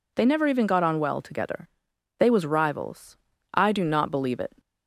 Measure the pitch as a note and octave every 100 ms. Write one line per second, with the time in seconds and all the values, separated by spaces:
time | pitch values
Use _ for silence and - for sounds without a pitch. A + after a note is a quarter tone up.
0 | _ - A#3 D#4 D4+ B3+ G#3 F#3 E3+ D#3
1 | C#3+ C3+ - D3 - - - _ _ _
2 | _ _ A3+ A3+ D3+ D#3 D#3 C#3 C2+ -
3 | - - _ _ _ - G3+ G#3 E3 D3+
4 | D3 D3+ C3 A#2+ - _ _ _